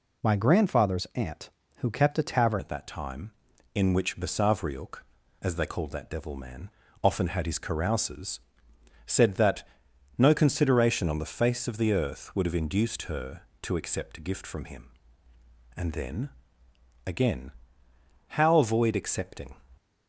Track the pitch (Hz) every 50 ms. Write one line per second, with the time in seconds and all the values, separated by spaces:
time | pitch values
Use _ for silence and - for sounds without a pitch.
0 | _ _ _ _ - 113 107 98 98 123 170 208 214 - - 123 107 98 92 90
1 | - - _ 127 110 82 71 _ - - _ _ _ _ _ _ - 117 107 -
2 | 143 147 - - 143 - - 127 120 113 107 98 80 - 76 71 - - - -
3 | 76 67 65 69 90 113 _ _ _ _ _ _ _ _ _ 101 98 95 92 92
4 | 92 - - - 87 - - - 104 104 107 - - 76 67 65 78 - - -
5 | _ _ _ _ _ _ _ _ - 92 85 85 80 - - 90 80 73 - 73
6 | 65 - - 80 76 80 71 69 65 64 62 62 98 101 _ _ _ _ _ _
7 | - 101 - - 98 82 - 92 80 85 80 - - - 82 78 82 98 113 110
8 | - - - - 92 - - - _ _ _ _ _ - - _ _ - _ -
9 | - - - - 120 107 92 117 110 101 - - - _ _ _ _ _ _ _
10 | _ _ - - 123 147 156 - 160 143 - - 147 135 127 120 117 117 - -
11 | 95 82 76 76 76 - - - 117 123 123 - - - 107 107 113 110 104 90
12 | 76 69 71 - - - - 98 90 87 82 85 80 78 87 101 113 117 - -
13 | - - 82 69 64 65 71 85 - _ _ _ - - 95 82 71 - - 80
14 | 76 - - - 76 90 95 - - - - 80 71 - 69 60 58 53 _ _
15 | _ _ _ _ _ - _ _ - - - _ _ - - - 87 85 78 80
16 | 67 62 71 98 135 143 - - _ _ _ _ _ _ _ _ _ _ _ _
17 | _ 95 85 - 127 120 80 64 64 67 - - - _ _ _ _ _ _ _
18 | _ _ _ _ _ _ - 151 156 160 165 165 127 104 113 117 117 113 104 101
19 | - - - - 92 - - - 67 - - - _ _ - _ _ _ _ _
20 | _